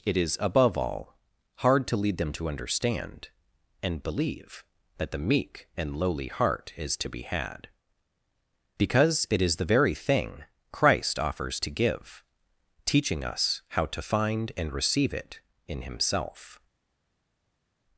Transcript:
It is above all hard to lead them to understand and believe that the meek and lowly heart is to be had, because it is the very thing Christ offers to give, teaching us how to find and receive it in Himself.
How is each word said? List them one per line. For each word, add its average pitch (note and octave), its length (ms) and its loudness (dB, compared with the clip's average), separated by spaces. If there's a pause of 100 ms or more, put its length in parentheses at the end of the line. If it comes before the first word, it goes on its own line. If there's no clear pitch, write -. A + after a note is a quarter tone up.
It F#2 140 2
is E2+ 240 2
above G#2 380 4
all G#1+ 360 -4 (420)
hard C3 300 4
to A#2+ 100 0
lead G2+ 200 2
them D#2 160 0
to D#2+ 160 -4
understand F2 800 -4 (540)
and E2+ 180 -2
believe - 640 -4 (340)
that - 140 -4
the C#2+ 80 -4
meek G#2 480 0 (100)
and D2+ 180 -4
lowly D2+ 320 0
heart - 480 0
is D2+ 220 -4
to - 120 -6
be A#1+ 120 -8
had, - 460 -6 (1120)
because C#3+ 500 4
it F#2 140 2
is E2+ 140 2
the F#2 160 2
very A#2+ 200 4
thing D2 500 -2 (280)
Christ - 480 4
offers C#2 400 -2
to - 100 -4
give, - 540 -2 (640)
teaching F2+ 380 2
us - 440 -2
how E2 180 0
to - 140 -8
find A2 560 0
and E2 160 -2
receive A2 400 0
it - 280 -10 (280)
in C#2 140 -6
Himself. - 800 -6 (1400)